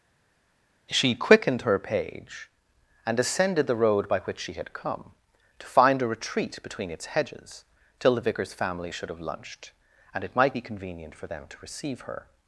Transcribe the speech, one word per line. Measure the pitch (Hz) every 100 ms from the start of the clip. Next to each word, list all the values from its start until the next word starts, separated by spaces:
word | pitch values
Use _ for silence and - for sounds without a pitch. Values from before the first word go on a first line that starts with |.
| _ _ _ _ _ _ _ _ -
She | - 131
quickened | 110 - 180 - 120
her | 113 98
page, | - 104 80 - - - - _ _ _ _ _
and | - 113
ascended | 120 - 190 170 143
the |
road | 113 113 101 98
by | 98
which | - 95
she | -
had | 82 -
come, | - 151 117 - _ _ _ _ _
to | -
find | - 131 135
a | 120
retreat | 110 - - 117 -
between | - - 92
its | 80 -
hedges | 156 147 - - - _ _ _ _
till | - 120
the |
Vicar's | 117 104 98
family | - 98 87 87
should | - 92
have | 85
lunched, | 80 - - - - _ _ _ -
and | 98
it | 95 123
might | 139
be | 120
convenient | 113 104 95 85 78 -
for | 92
them | 76 69
to | -
receive | - - 151 123
her. | - - - _